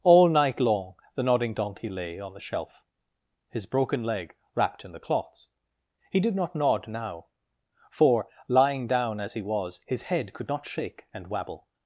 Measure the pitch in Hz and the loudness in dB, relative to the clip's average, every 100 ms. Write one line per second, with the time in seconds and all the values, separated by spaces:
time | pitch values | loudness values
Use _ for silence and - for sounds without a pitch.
0 | 180 175 175 156 143 - 120 104 92 - | 10 8 8 6 2 2 2 2 -2 -18
1 | _ - 127 123 117 107 104 98 110 92 | _ -4 2 2 2 -2 -4 -4 -8 -6
2 | 85 87 98 95 - 90 80 - _ _ | -6 -8 -10 -12 -6 -6 -6 -14 _ _
3 | _ _ _ _ _ 117 98 131 131 131 | _ _ _ _ _ -10 -4 -2 0 -2
4 | 113 104 85 - _ - 104 - 95 82 | -4 -6 -8 -16 _ -2 -2 -2 -14 -14
5 | - 139 - - - _ _ _ _ _ | -4 -4 -4 -18 -20 _ _ _ _ _
6 | _ 196 220 196 175 151 143 107 - 110 | _ 0 0 -2 -4 0 0 0 -4 -8
7 | 110 85 _ _ _ _ _ _ _ - | -8 -10 _ _ _ _ _ _ _ 2
8 | 147 117 - - - 127 139 139 117 123 | 4 4 -2 -16 0 2 2 0 -2 -2
9 | 120 107 101 113 98 107 90 - - 127 | -2 -4 -6 -6 -4 -4 -4 -10 -6 -6
10 | - 175 104 - 113 147 - - 107 - | -2 -4 -4 -8 -6 -6 -6 -6 -6 -10
11 | _ 104 90 101 87 78 _ _ | _ -14 -6 -6 -6 -10 _ _